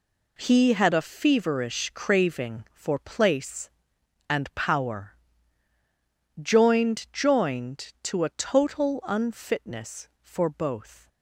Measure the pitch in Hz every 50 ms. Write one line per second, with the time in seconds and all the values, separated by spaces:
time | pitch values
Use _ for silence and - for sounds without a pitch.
0 | _ _ _ _ _ _ _ - - - 247 247 254 247 226 185 208 175 165 160
1 | - - - - - 302 285 240 180 165 147 131 123 120 - - - - _ -
2 | - - 202 190 185 175 - - 127 117 113 117 110 _ _ _ - - 147 135
3 | _ - - - 220 196 151 131 - - - - - _ _ _ _ _ _ _
4 | _ _ _ _ _ - 147 143 139 - _ - - - 160 143 131 123 110 101
5 | 101 101 _ _ _ _ _ _ _ _ _ _ _ _ _ _ _ _ _ _
6 | _ _ _ _ _ _ _ - 151 - 220 226 226 233 226 226 233 226 226 -
7 | - _ _ - - 285 277 247 185 147 127 123 123 123 135 - - - _ _
8 | - - - 180 165 147 _ - - - - 269 285 285 - - 285 285 277 262
9 | - - 202 214 233 240 220 - - - 233 - _ - 123 110 113 - - -
10 | - _ _ _ _ _ - - 175 160 151 - 165 143 127 107 - - - -
11 | _ _ _ _